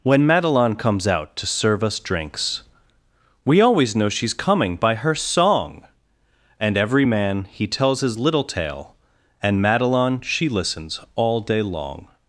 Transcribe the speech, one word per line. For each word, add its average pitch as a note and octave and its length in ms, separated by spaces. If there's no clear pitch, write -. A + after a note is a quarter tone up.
When C#3 180
Madelon D3 580
comes G2+ 280
out E2 280
to - 100
serve G#2+ 380
us G#2+ 160
drinks, - 640
We D#3+ 160
always E3 340
know G#2+ 140
she's A2 240
coming C#3+ 420
by A2+ 200
her D3 180
song! E3+ 720
And G#2+ 160
every A#2 300
man, G2+ 460
he G#2 180
tells C3+ 320
his A#2+ 180
little C#3+ 260
tale, D2 520
And G2+ 200
Madelon, B2+ 600
she - 240
listens E2+ 520
all A2+ 260
day A2 200
long. E2 480